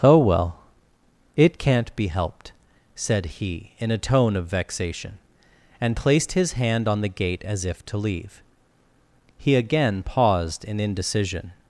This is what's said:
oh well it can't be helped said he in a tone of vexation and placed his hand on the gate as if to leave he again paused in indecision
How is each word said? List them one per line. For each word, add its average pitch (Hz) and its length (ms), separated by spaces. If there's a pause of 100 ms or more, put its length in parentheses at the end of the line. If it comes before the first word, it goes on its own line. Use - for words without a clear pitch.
oh 143 140
well 87 400 (760)
it 165 240
can't 123 360
be 107 120
helped 82 460 (420)
said 104 300
he 87 540
in 113 120
a 113 60
tone 117 380
of 90 120
vexation 92 720 (600)
and 117 180
placed 147 360
his 180 200
hand 113 360
on 104 120
the 104 80
gate 90 360
as 92 200
if 90 220
to 104 120
leave 98 440 (960)
he 143 160
again 120 480
paused 92 600
in 107 160
indecision 92 720 (180)